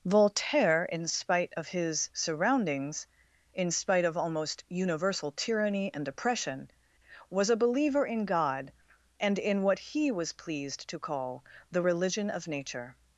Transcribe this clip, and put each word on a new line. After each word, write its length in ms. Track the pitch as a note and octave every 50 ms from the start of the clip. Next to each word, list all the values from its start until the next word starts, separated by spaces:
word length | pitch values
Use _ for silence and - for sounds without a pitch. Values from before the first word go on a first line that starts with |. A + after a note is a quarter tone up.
| _
Voltaire, 800 | F3+ G3 G#3+ G#3 G3+ G#3 - - - - D4+ A#3 E3+ D#3+ E3 F3
in 220 | - - E3 E3
spite 460 | D#3+ - - - - F3+ F3 F3 - -
of 120 | E3+ D#3+
his 420 | - - F3+ E3+ E3 D#3 - - - _
surroundings, 920 | - - F3 D#3+ D3+ F3+ A#3 C4+ C4+ G#3 D#3+ C#3+ C#3 C3+ D3 D#3 - - _ _ _ _ _ _ _ _ _ _
in 160 | - F3+ F3
spite 340 | E3 - - - F#3+ F3+ F3
of 100 | E3+ D#3+
almost 480 | F3 E3+ E3+ D#3+ D#3 D#3 D3+ - - - _
universal 600 | F3+ F3+ F#3 F#3 E3 D3+ F3 G3 F#3 - - D3
tyranny 580 | - - - - A3+ G#3+ G#3+ G#3 G3+ G3 G3 - -
and 120 | D3 D3
oppression, 640 | C3+ - - - A#3+ A#3+ - - D3 C3+ C3+ C#3+ - _ _ _ _ _ _ _ - - - - _
was 180 | F3+ F#3+ G3+ G3+
a 80 | A#3+
believer 480 | G#3 A#3+ A#3+ A#3+ C#4 D4+ D4+ C4 C#4+ C4
in 220 | - A#3 A3 G#3
God 460 | F#3+ F#3 E3+ D#3 C#3 C3 C3+ C3+ C#3+ _ _ _ _ - _ _ _ _ _
and 200 | - G3+ G3+ F3+
in 240 | - G#3 G3+ G3+
what 160 | F#3+ G3 F#3+ -
he 320 | - - - D4+ D4+ C#4+
was 220 | A3+ F3 E3 D#3
pleased 540 | - - - E3+ D#3 C#3+ C#3 C#3 - - - -
to 100 | - D#3+
call 440 | - - D3+ C3+ C3 B2+ B2+ C3 _ - - - - _
the 100 | - F3+
religion 480 | F3 F3+ F3 E3+ F#3 F#3+ F3+ G#3+ G3+ G#3
of 200 | - F3 - E3+
nature. 480 | D3+ C#3+ C3+ - - B2+ A#2+ B2 C3 _ _ _ _